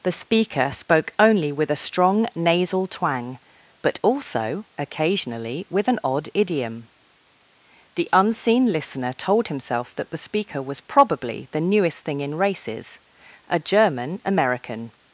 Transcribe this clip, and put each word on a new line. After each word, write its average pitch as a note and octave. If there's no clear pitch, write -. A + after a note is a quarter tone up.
The F#3
speaker D#3+
spoke -
only G#3
with C#3+
a D3
strong F#3+
nasal F3
twang, C3
but -
also, F#3+
occasionally, C#3+
with G3+
an B3
odd C#3+
idiom. B2
The F3
unseen A3+
listener C3+
told A3
himself B2
that C3
the D#3+
speaker -
was C3+
probably C3+
the D#3
newest F#3
thing C#3+
in C#3+
races E3+
"a E3+
German E3+
American." B2